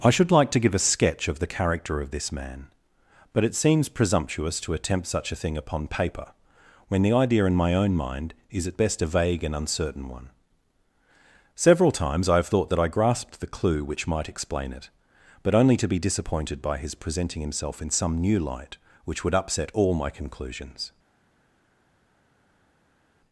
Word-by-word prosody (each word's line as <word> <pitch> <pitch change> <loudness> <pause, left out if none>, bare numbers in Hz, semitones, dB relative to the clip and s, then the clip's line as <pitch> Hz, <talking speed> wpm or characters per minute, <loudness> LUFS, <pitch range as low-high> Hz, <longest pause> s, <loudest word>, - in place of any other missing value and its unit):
I 115 - +8
should 180 +9 +4
like 150 -7 +7
to 130 - +4
give 115 -3 +3
a 95 - +2
sketch - - +3
of - - -3
the - - -5
character 85 -3 -2
of 70 - -8
this - - -5
man, 70 0 -11 0.6
but 110 - +3
it 115 - -1
seems 155 -2 +4
presumptuous 85 -6 -1
to 85 - -4
attempt 90 +3 -2
such - - -3
a - - -5
thing 80 - -5
upon 75 0 -6
paper, - - -4 0.6
when 95 -1 +2
the 100 - +4
idea 120 -4 +4
in 90 - +2
my 85 0 +2
own 100 +1 +2
mind 75 0 -4 0.2
is 95 -3 -4
at 90 0 -7
best 110 -5 +1
a - - 0
vague 85 +1 0
and 75 -2 -3
uncertain 75 -2 -4
one. 65 +1 -16 1.2
Several 175 -1 +7
times 90 -5 -2
I 85 -1 +6
have 85 0 +1
thought 95 +1 +1
that 90 - +2
I 85 - +3
grasped 120 +7 0
the - - -10
clue 75 -3 0
which 75 +3 -5
might 80 -2 -3
explain 65 -2 -6
it, 65 - -16 0.5
but 95 - 0
only 120 +2 +7
to - - -1
be 95 -4 0
disappointed 85 -4 -3
by - - -3
his - - -8
presenting 85 -1 -5
himself 75 0 -5
in 75 -1 -9
some 85 -4 +1
new 100 +4 +2
light 65 -6 -8 0.3
which - - -6
would - - 0
upset - - -1
all 100 -4 +3
my 70 -4 -2
conclusions. 65 -2 -10
85 Hz, 185 wpm, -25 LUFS, 75-105 Hz, 1.2 s, I